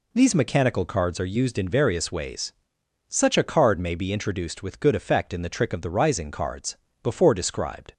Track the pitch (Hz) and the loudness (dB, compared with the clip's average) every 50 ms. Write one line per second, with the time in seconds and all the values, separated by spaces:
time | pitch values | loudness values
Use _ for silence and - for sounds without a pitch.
0 | _ _ _ 226 262 247 - 160 117 - - 143 131 123 - 104 90 - - 101 | _ _ _ 4 4 6 6 2 2 4 2 4 4 4 2 0 -4 0 0 0
1 | 87 90 85 - 92 95 98 120 131 123 - 101 95 90 82 135 147 120 87 85 | 0 0 0 -4 -6 -2 0 0 0 0 0 -2 -2 0 2 2 2 2 2 0
2 | - - 92 82 73 67 - - - - _ _ _ _ _ _ _ _ _ _ | -4 -4 -6 -6 -6 -8 -8 -8 -10 -10 _ _ _ _ _ _ _ _ _ _
3 | _ _ - - 269 262 - 175 - - - 165 143 117 101 82 90 85 87 85 | _ _ -2 0 0 2 2 0 0 2 2 4 4 4 4 2 -2 -4 -2 -2
4 | 95 92 101 107 - 110 92 95 85 82 - - - 92 - - - 147 120 92 | -2 -2 -2 -2 -2 -4 -4 -4 -6 -6 -8 -8 -10 -10 -8 0 2 2 2 2
5 | - - 156 107 - _ - 87 87 87 - - 123 - - 87 82 87 82 104 | 0 0 0 0 0 _ -6 -6 -6 -6 -2 -4 -4 -2 -2 -6 -6 -4 0 0
6 | 143 160 127 95 78 73 - - 85 65 64 71 - - - _ _ _ _ _ | 0 0 0 -2 -6 -8 -6 -4 -4 -4 -6 -8 -10 -12 -12 _ _ _ _ _
7 | - 127 - - 185 160 117 90 82 - - - 85 67 - - - - _ | -6 -6 0 4 4 4 4 4 -2 -4 -4 -4 -6 -6 -6 -12 -18 -20 _